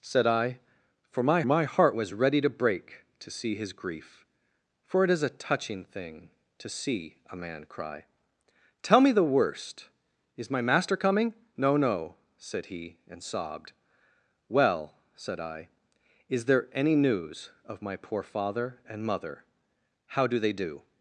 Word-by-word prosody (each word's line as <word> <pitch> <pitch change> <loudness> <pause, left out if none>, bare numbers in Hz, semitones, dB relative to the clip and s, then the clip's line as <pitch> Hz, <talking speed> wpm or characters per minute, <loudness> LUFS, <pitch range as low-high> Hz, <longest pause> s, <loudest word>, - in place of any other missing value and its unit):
Said - - +2
I, 115 +2 +2 0.5
(for 125 - -1
my 155 +7 +4
my 150 +6 +4
heart 140 - +5
was 110 -4 -4
ready 135 +6 +3
to 145 0 +3
break - - -2 0.2
to - - -14
see 110 -3 -4
his 105 -3 -7
grief; 80 -4 -11 0.6
for 190 +1 +3
it 190 - +3
is 175 -4 +3
a 145 - -2
touching 95 -4 -3
thing 85 -5 -13 0.3
to - - -11
see 80 -2 -5
a - - -12
man 85 -4 -10
cry), - - -11 0.8
Tell 230 +6 +8
me 275 0 +8
the 190 - +4
worst! 135 - -1 0.5
Is - - -9
my 130 -2 -1
master 170 +10 +3
coming? 205 +4 +2 0.2
No, 135 +1 +4
no, 125 - 0 0.2
said - - -8
he, 85 -1 -12
and - - -16
sobbed., - - -7 0.8
Well, 75 -1 +3 0.2
said - - -8
I, 80 0 -10 0.6
is 125 -3 -2
there 130 -3 +4
any 150 +4 +2
news 130 - +1 0.2
of - - -12
my - - -6
poor - - -6
father 120 +5 -5
and 110 0 -9
mother? 105 -5 -5 0.6
How 135 -2 +1
do 120 0 0
they 110 -2 +1
do? 95 -7 -7
120 Hz, 160 wpm, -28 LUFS, 95-145 Hz, 0.8 s, Tell